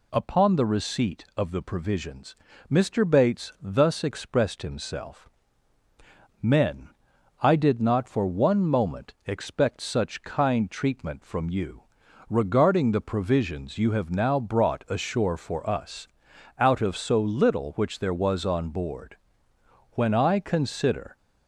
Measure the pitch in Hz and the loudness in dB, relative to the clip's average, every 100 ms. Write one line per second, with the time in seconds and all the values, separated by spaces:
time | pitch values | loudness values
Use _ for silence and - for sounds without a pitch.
0 | _ 135 - 180 202 175 113 107 - - | _ -4 0 2 4 4 2 2 -2 -2
1 | 110 76 - - 95 90 - 92 82 95 | -2 -2 -10 -4 -2 -4 -4 -6 -2 -4
2 | 78 69 - - _ - - 147 190 - | -4 -12 -18 -20 _ -20 0 2 2 0
3 | 190 151 123 117 - - 98 101 156 - | 4 6 6 2 -10 -12 -4 2 2 2
4 | 151 - - 123 104 - 80 71 - - | -6 -8 -2 0 0 -2 -10 -10 -8 -8
5 | - - - _ _ _ _ _ _ _ | -10 -18 -20 _ _ _ _ _ _ _
6 | - - _ _ 107 147 107 67 65 _ | -20 -20 _ _ 2 4 2 -2 -18 _
7 | _ _ _ _ 127 156 147 117 113 123 | _ _ _ _ 2 4 4 2 2 2
8 | 131 113 98 90 147 202 175 131 98 65 | 0 -2 -2 2 2 2 2 2 0 -4
9 | - _ - 101 - - 131 _ - 123 | -14 _ -10 -8 -8 0 0 _ -4 -2
10 | 104 - - - 139 120 101 - 135 127 | -2 -6 -8 -2 0 2 -2 -2 -4 -2
11 | 80 71 - 87 82 92 82 57 _ _ | -8 -10 -8 -6 -4 -4 -6 -10 _ _
12 | _ - - 110 101 123 165 185 127 104 | _ -20 -4 -2 2 4 4 4 2 0
13 | - 110 95 135 92 73 67 - 110 107 | -2 -4 2 0 0 -6 -10 -2 0 0
14 | 82 92 120 143 107 113 98 67 - 101 | -2 -2 0 -2 0 2 2 0 -6 -6
15 | - 123 98 85 - 82 - 107 - - | -4 -2 0 -2 -6 -6 -4 -4 -6 -18
16 | - _ _ - - - 127 127 104 - | -18 _ _ -20 -20 0 2 2 -2 -4
17 | - 117 107 110 240 87 69 92 104 - | 0 0 2 2 2 2 -6 -4 -4 -2
18 | 98 87 95 95 98 87 85 82 85 64 | -4 0 0 0 0 -2 -2 -4 -6 -8
19 | - - _ _ _ _ _ _ _ - | -14 -20 _ _ _ _ _ _ _ -2
20 | 117 107 147 202 - 165 135 - 139 117 | 2 2 2 0 -2 -2 -2 -2 -2 -2
21 | - - _ _ | -8 -20 _ _